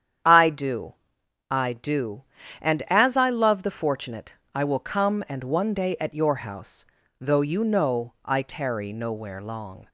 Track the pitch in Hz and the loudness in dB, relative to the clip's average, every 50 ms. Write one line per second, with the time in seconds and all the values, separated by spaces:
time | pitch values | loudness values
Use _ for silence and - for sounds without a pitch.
0 | _ _ _ _ _ 165 170 170 165 165 151 139 139 135 123 107 82 82 - _ | _ _ _ _ _ 8 8 8 8 6 2 -2 -4 -4 -4 -4 -6 -10 -16 _
1 | _ _ _ _ _ _ _ _ _ _ 135 135 131 127 120 117 - 143 147 143 | _ _ _ _ _ _ _ _ _ _ -2 0 0 -2 -4 -4 -4 -2 -2 -2
2 | 127 110 104 131 _ _ _ - - - - - - 160 160 151 - - 175 208 | -2 -4 -6 -10 _ _ _ -20 -20 -20 -18 -4 -2 -2 0 0 0 2 4 4
3 | 240 262 247 269 254 254 247 226 220 214 208 190 185 202 - - - 151 139 - | 4 4 4 2 2 2 2 2 2 2 2 2 -2 -6 -4 -2 -2 -2 0 -2
4 | - 127 113 107 - - - _ _ _ _ 139 143 143 139 131 _ - - 202 | -4 -8 -8 -10 -12 -16 -20 _ _ _ _ -2 0 0 0 -2 _ -4 -2 0
5 | 196 202 208 208 - - 139 131 127 127 147 175 202 220 208 190 185 185 185 - | 2 2 0 -2 -4 -6 -8 -8 -4 -2 0 0 0 0 -2 -2 -2 -2 -2 -4
6 | 160 147 - 151 156 151 143 123 110 104 101 98 92 - - - - _ _ _ | -6 -6 -2 0 2 2 2 0 -4 -10 -10 -8 -8 -8 -8 -10 -12 _ _ _
7 | _ _ _ _ 131 135 147 143 147 147 160 202 226 220 208 196 160 135 123 120 | _ _ _ _ 0 2 2 2 2 0 0 -2 0 0 2 2 2 2 0 -2
8 | 120 120 _ _ _ - 135 135 135 - - - 143 127 117 107 104 101 104 113 | -4 -6 _ _ _ -2 -2 -2 0 -2 -4 -2 -2 -2 -2 -2 -4 -6 -6 -6
9 | 117 117 110 107 110 101 95 95 101 107 113 113 107 98 95 95 101 _ | -4 -6 -6 -6 -8 -10 -10 -10 -8 -8 -8 -8 -10 -12 -14 -16 -18 _